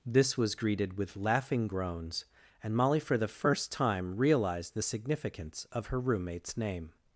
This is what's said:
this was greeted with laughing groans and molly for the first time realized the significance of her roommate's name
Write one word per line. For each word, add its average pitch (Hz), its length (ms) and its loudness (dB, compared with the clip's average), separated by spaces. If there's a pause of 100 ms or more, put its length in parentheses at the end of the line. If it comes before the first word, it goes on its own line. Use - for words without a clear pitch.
this 131 320 4
was 110 180 2
greeted 101 420 0
with 98 180 -4
laughing 113 520 0
groans 87 580 -4 (380)
and 110 120 -2
molly 135 240 4
for 143 180 0
the 110 100 2
first - 440 0
time 95 460 0
realized 107 580 2
the 107 100 -2
significance 110 920 -6
of 117 160 -4
her 127 120 -2
roommate's 92 580 -2
name 90 360 -4 (220)